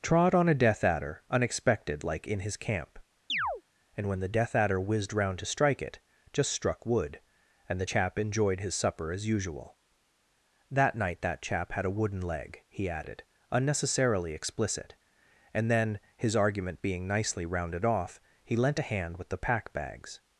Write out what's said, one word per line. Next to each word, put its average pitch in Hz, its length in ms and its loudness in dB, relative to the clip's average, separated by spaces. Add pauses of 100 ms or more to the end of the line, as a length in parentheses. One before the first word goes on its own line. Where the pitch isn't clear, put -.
Trod 170 320 4
on 175 160 6
a 160 60 6
death 120 280 4
adder 76 460 0
unexpected 120 720 0
like 80 220 -4
in 104 140 -2
his 101 180 -6
camp, - 400 -4 (1000)
and 101 100 -4
when 95 140 0
the 92 80 -2
death 110 260 2
adder 101 240 4
whizzed 101 340 0
round 98 260 2
to - 60 -8
strike - 380 0
it, - 160 -10 (340)
just - 200 0
struck - 320 -2
wood, 104 340 0 (500)
and 92 120 -2
the 92 60 -2
chap 92 340 0
enjoyed 104 420 0
his 98 140 -4
supper 82 360 -2
as 98 160 -6
usual 92 520 -2 (920)
that 135 260 4
night. 92 260 -2
That 85 180 -2
chap 87 320 -4
had 95 140 -2
a 92 40 0
wooden 101 300 0
leg," 82 480 -6
he 95 220 -4
added, 78 320 -8 (280)
unnecessarily 123 840 0
explicit; - 640 -4 (580)
and 113 160 0
then 110 280 2 (200)
his 113 180 2
argument 101 460 2
being 92 260 -2
nicely 101 380 -2
rounded 87 400 -2
off, 101 340 -2 (240)
he 117 120 0
lent 135 240 2
a 156 40 -2
hand 87 360 -4
with 87 120 -12
the - 80 -4
pack - 360 -2
bags. - 480 -8 (180)